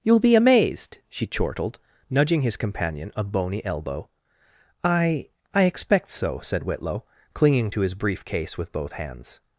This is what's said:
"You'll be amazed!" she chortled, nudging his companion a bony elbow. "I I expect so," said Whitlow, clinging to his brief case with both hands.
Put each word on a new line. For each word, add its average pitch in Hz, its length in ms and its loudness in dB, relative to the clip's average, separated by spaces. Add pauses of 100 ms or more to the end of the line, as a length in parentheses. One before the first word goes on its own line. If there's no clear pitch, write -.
"You'll 226 160 6
be 233 160 6
amazed!" 220 640 4 (100)
she - 180 -4
chortled, 85 520 -2 (300)
nudging 147 320 2
his 123 160 0
companion 85 580 -4
a 107 80 -2
bony 98 420 -2
elbow. 76 440 -6 (760)
"I 170 440 0 (260)
I 196 100 4
expect - 460 0
so," 76 300 -4
said - 240 -4
Whitlow, 82 400 -4 (300)
clinging 131 380 2
to 104 120 -2
his 92 120 0
brief 98 300 -4
case 80 320 -6
with 85 160 -6
both 76 200 -6
hands. 64 480 -12 (180)